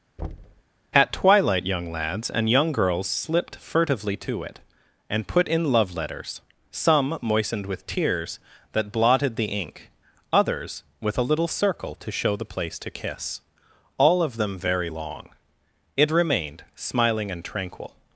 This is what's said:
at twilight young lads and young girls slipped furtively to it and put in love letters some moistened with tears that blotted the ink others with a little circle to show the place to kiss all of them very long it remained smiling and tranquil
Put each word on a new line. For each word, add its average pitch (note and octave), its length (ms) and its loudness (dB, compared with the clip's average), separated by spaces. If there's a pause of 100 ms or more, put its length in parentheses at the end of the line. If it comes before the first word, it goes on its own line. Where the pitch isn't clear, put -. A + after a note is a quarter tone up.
(960)
at C#3 160 6
twilight E3+ 540 4
young F2 240 -2
lads E2 400 -2
and A2+ 180 0
young C#3+ 240 4
girls F#2+ 360 2
slipped - 480 -4
furtively G#2+ 640 0
to G2+ 260 -4
it - 160 -12 (500)
and G#2+ 160 0
put F3 220 2
in E3 240 2
love G#2+ 200 4
letters D2+ 480 -8 (300)
some D3+ 500 2
moistened G#2+ 460 0
with F#2+ 220 -6
tears F#2+ 500 -2 (360)
that G#2 180 0
blotted A#2+ 440 4
the A2 100 0
ink F#2 440 -8 (420)
others G#2+ 520 0 (160)
with G#2+ 180 0
a B2+ 100 0
little D#3 200 2
circle B2 480 -2
to - 160 -8
show G#2 240 0
the G#2+ 100 -6
place E2+ 320 -6
to - 140 -10
kiss - 480 -8 (580)
all F3 240 4
of C3 140 -2
them G#2 200 0
very F2+ 340 0
long D#2 420 -8 (680)
it D3 160 4
remained A#2+ 520 0 (100)
smiling A2+ 580 0
and F2 100 -6
tranquil - 540 -8 (200)